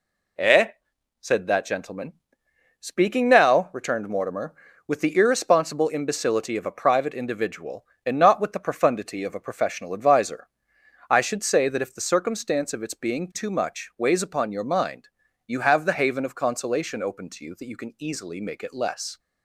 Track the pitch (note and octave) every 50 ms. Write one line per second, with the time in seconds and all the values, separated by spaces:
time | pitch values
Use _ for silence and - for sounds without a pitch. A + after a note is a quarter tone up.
0 | _ _ _ _ _ _ _ - F2+ G#2+ B2+ F3 A3+ G#3+ _ _ _ _ _ _
1 | _ _ _ _ - - C3 G#2 F#2 F#2 G2+ F#2+ - - G#2 F#2 F2+ - F#2+ F#2+
2 | G#2 D#3 - _ _ _ _ _ _ _ _ _ _ _ _ _ - - _ -
3 | F3+ G3+ G#3 B3+ B3 B3 B3+ A3 D#3+ B2+ B2+ D#3+ F#3 - - B2+ - - A#2+ A2+
4 | G2+ G2+ G#2 G2 F#2+ F#2 F2+ G2 B2 D#3 _ - - - _ _ _ - D3 D3
5 | - D#3 D3+ F3+ G3+ A#3+ C4 - - - F3 D#3+ D#3+ - D#3 D3 D#3 D3+ D3+ D3
6 | D3 C#3 C#3+ - - B2 A2 A2 - - A2+ G#2 F2+ G2+ - - - C#3+ B2 C3
7 | C#3 D3+ - B2+ B2 A#2+ A#2 G#2 A2+ G2 F2 - E2 C#2+ C2 - _ _ _ _
8 | _ B2+ B2+ C#3+ E3 F#3+ - - G#3 G3+ - F#3+ - - C#3+ - - D3 B2 G#2+
9 | G#2 - - G2 F#2+ F#2+ F#2 F#2+ _ - - - A#2 F#2+ - - - F2 F#2 G2+
10 | A#2+ C#3+ C#3+ B2+ G#2 - - - - _ _ _ _ _ _ _ _ _ _ _
11 | - _ B2+ A#2+ B2+ - G#3+ G3+ - - - D#3+ C3 C3+ C3 C3 C3 - _ -
12 | - - F3 F3+ F3+ A3+ A3+ G#3+ - - D#3 C#3+ D3 - - A2+ A2 A2+ - _
13 | - A#2 A#2 C#3+ F3+ F3+ _ - - G#3+ F#3+ D3 F#2 E2 _ - - - _ -
14 | A#2 B2+ F3 F#3 G3 F#3 - D3 A#2+ G#2+ G2+ G2+ G#2 B2+ E3+ F#3+ C3 D#2+ C2+ B1+
15 | _ _ _ _ _ _ _ _ _ - A#2+ B2+ B2+ C#3 D3 D#3 D#3 F#3 F3 D3
16 | C#3 C3+ B2+ C3+ C3 B2+ - - C#3 B2 A#2+ - - A#2+ A#2+ D3 D#3+ - - A2+
17 | F#2+ G2+ G2 - F#2+ F2+ - - D2+ D#2 F#2 _ B2+ B2 A2+ - - A#2 _ _
18 | D3+ D#3 D3 B2 G2+ E2+ E2+ F#2+ G#2 E3+ D3+ - - E2+ - B2+ A#2+ F2+ - -
19 | - - - _ _ _ _ _